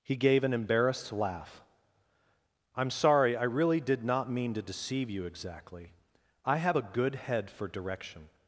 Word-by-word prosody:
He 135 - -2
gave 135 +1 +5
an 135 -1 +1
embarrassed 120 +3 +1
laugh. 100 -6 -5 1.1
"I'm 130 +1 -1
sorry 135 -2 +5
I 120 - -3
really 160 +7 +2
did 135 -4 -1
not 125 +2 0
mean 120 -1 -2
to 110 - -3
deceive 120 +7 -5
you 100 -3 -6
exactly. 85 0 -13 0.5
I 135 +2 +2
have 175 0 +2
a - - +3
good 130 +3 -2
head 120 -6 -4
for 105 - -8
'direction.'" 95 -4 -9
125 Hz, 165 wpm, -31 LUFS, 105-135 Hz, 1.1 s, gave